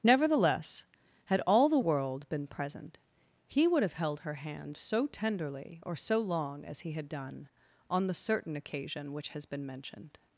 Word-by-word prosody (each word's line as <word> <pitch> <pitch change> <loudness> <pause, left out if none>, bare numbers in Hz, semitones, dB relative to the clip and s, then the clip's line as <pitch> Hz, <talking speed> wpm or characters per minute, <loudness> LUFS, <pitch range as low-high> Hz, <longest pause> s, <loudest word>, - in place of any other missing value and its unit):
Nevertheless, 290 +7 +5 0.4
had 190 0 +2
all 230 +10 +8
the 305 -2 +5
world 145 - +1
been 145 -2 -3
present, 145 0 -8 0.5
he 300 +5 +5
would 335 -5 +5
have 180 - 0
held 155 -3 -2
her 150 -2 -6
hand 150 0 -9
so 230 +6 +1
tenderly 165 - -4
or 175 - -5
so 220 +7 +3
long 155 -9 -2
as 145 0 -7
he 165 - -7
had 155 -2 -6
done 140 -1 -9 0.4
on 185 +1 +2
the 185 - 0
certain 195 -4 +1
occasion 145 0 -6
which 150 0 -6
has 150 -1 -8
been 140 -1 -7
mentioned. 135 +3 -12
155 Hz, 175 wpm, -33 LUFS, 145-205 Hz, 0.5 s, all